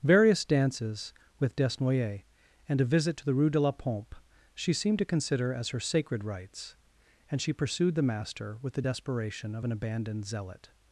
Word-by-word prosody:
Various 195 +5 +8
dances 130 -8 +1 0.3
with 135 -6 0
Desnoyers 130 -6 +1 0.4
and 140 -2 +2
a - - +5
visit 165 +4 +3
to - - -13
the 140 - +2
rue 150 +3 +5
de 155 0 +3
la 145 -1 +4
Pompe 120 -5 -6 0.4
she 175 - +1
seemed 210 +5 +2
to 200 - +2
consider 140 -8 0
as 120 -2 -4
her 125 - -4
sacred 145 -3 0
rights, 100 -2 -9 0.5
and 140 - -2
she 155 - 0
pursued 170 +5 +1
the 160 - +2
master 105 -4 -3
with 135 -3 -6
the 140 - -2
desperation 120 -5 -4
of 115 +2 -6
an 120 - -1
abandoned 110 -1 -4
zealot. 100 -4 -9
130 Hz, 180 wpm, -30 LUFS, 110-150 Hz, 0.5 s, Various